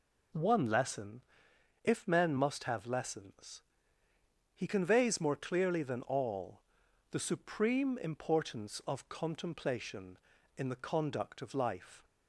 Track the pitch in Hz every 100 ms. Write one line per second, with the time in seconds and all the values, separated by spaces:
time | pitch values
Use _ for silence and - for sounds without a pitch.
0 | _ _ _ 160 175 233 120 110 135 -
1 | 101 120 _ - _ _ _ _ - 233
2 | - 170 175 135 143 - - 113 117 127
3 | - 107 98 - - - _ _ _ _
4 | _ _ _ _ _ _ 180 208 170 233
5 | 247 - 151 143 - 175 185 175 135 123
6 | 135 135 127 98 90 101 _ _ _ _
7 | _ - - 165 - - 214 254 277 247
8 | 160 156 - 160 151 117 104 - - 139
9 | - - 160 165 175 156 156 120 - 107
10 | 92 90 _ _ _ - 131 127 - 165
11 | 151 117 101 - 120 135 120 92 - -
12 | _ _